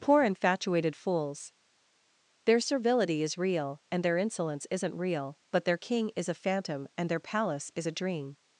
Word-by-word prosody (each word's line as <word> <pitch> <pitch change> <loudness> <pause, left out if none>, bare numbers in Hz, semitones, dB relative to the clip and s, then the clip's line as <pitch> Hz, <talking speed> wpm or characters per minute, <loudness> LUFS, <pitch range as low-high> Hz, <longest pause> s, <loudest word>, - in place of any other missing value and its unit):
Poor 290 0 +7
infatuated 185 - +2
fools! 155 -5 -3 0.9
Their 225 +1 +8
servility 235 - +2
is 155 +3 -1
real, 160 -6 -1
and 180 0 +1
their 175 -1 +3
insolence 175 -7 -2
isn't 185 -2 -2
real, 155 -6 -3
but 180 -2 +2
their 175 -1 +4
king 220 +4 -1
is 175 - -3
a 175 - -1
phantom 175 -7 -2
and 175 0 -2
their 165 -1 +1
palace 200 -6 -2
is 165 0 -4
a 165 - -1
dream. 160 -5 -4
175 Hz, 170 wpm, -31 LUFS, 155-195 Hz, 0.9 s, Their